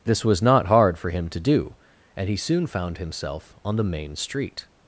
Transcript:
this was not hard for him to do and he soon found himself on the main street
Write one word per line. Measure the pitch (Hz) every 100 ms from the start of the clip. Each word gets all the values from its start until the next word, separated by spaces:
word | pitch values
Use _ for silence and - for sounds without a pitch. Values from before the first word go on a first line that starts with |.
this | 113 110
was | 113 95
not | 117 131
hard | 92 113 101 80
for | 90
him | 87 85
to | -
do | 87 147 69 - _ _ _
and | - 98
he |
soon | 101 - 170 165
found | 98 90 85
himself | 85 - 73 76 - _
on | 101 110
the |
main | 104 78 73
street | 76 - 139 117 - - _